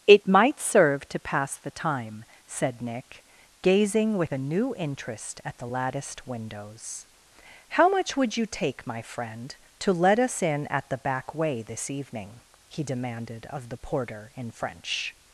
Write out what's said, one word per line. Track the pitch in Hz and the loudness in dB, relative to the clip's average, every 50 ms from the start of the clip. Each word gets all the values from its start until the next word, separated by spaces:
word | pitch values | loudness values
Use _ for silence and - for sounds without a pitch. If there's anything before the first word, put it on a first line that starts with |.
| _ | _
"It | - 202 202 - | 10 10 10 10
might | 190 190 190 220 277 302 - | 6 6 8 6 6 2 -2
serve | - - - 214 170 143 139 139 - _ | -6 4 6 8 8 8 4 0 -4 _
to | - 165 | -10 -8
pass | _ - - 147 139 - - | _ -2 -2 -2 -2 -2 -6
the | - - 143 | -10 -10 -12
time," | - - - 165 143 127 113 110 107 107 113 _ - - _ | -10 -4 -2 -2 -2 -2 -4 -8 -12 -14 -16 _ -20 -20 _
said | - - - 160 135 123 113 | -14 -4 -2 -2 -2 -2 -4
Nick, | 120 117 117 123 - _ - - _ _ - - - _ _ _ | -8 -8 -8 -8 -12 _ -20 -20 _ _ -20 -20 -20 _ _ _
gazing | - 185 190 202 214 202 202 220 220 220 214 | 2 4 6 6 4 4 2 2 2 2 2
with | 190 165 - | 0 0 0
a | 143 | -2
new | 135 131 139 160 190 240 269 240 | -4 -4 -2 0 0 0 -2 -4
interest | - 156 147 139 - - - 113 - - - - - - | -6 -6 -6 -6 -6 -8 -10 -10 -10 -10 -14 -14 -10 -12
at | 147 - - | -12 -10 -10
the | 127 | -10
latticed | 120 123 127 127 131 131 139 - - - - - | -6 -4 -4 -4 -4 -4 -6 -10 -10 -14 -14 -12
windows. | 127 123 113 110 110 110 104 104 104 107 113 - - - - - _ _ _ _ _ _ - - - - - - _ | -10 -10 -10 -10 -10 -12 -12 -14 -16 -16 -16 -16 -14 -14 -14 -16 _ _ _ _ _ _ -20 -20 -20 -20 -20 -16 _
"How | - - 330 | 4 4 6
much | 370 403 381 349 - - | 6 6 2 0 -2 0
would | 277 262 220 - | 0 0 0 0
you | 233 226 | -2 -4
take, | - - - 190 143 - - - | -4 -4 -2 -2 -2 -2 -4 -10
my | 135 113 117 | -8 -8 -8
friend, | 117 - - - 120 110 110 113 120 139 - - - - _ _ | -10 -10 -8 -8 -8 -8 -10 -12 -12 -14 -14 -18 -20 -20 _ _
to | - 208 | 0 0
let | 185 165 175 190 208 226 | 2 6 6 6 6 6
us | 254 254 - - | 2 0 0 -2
in | 190 165 147 143 147 | 0 0 0 0 -2
at | - - 139 - - | -2 -4 -4 -2 -4
the | 139 | -8
back | 120 _ 139 131 131 - - - | -4 _ -2 -2 -2 -6 -8 -4
way | 151 160 156 135 113 | -2 -2 -2 -2 -4
this | 110 110 113 - - - | -8 -10 -10 -10 -8 -8
evening?" | 139 139 135 - - 113 98 98 110 120 - _ _ _ _ | -6 -8 -8 -8 -10 -12 -10 -12 -16 -20 -20 _ _ _ _
he | _ - - | _ -8 -8
demanded | 147 123 135 123 127 123 117 117 117 113 117 117 - - | -6 -4 -4 -4 -4 -6 -6 -8 -10 -10 -12 -14 -12 -10
of | - 143 123 117 | -12 -12 -10 -10
the | 123 | -12
porter | - - - - 139 123 - 113 104 104 - _ | -12 -8 -4 -4 -4 -4 -4 -10 -14 -16 -16 _
in | 135 123 113 | -10 -10 -10
French. | - - 143 - 85 85 - - - - - - - _ _ _ | -8 -8 -8 -8 -8 -12 -8 -6 -6 -6 -6 -8 -12 _ _ _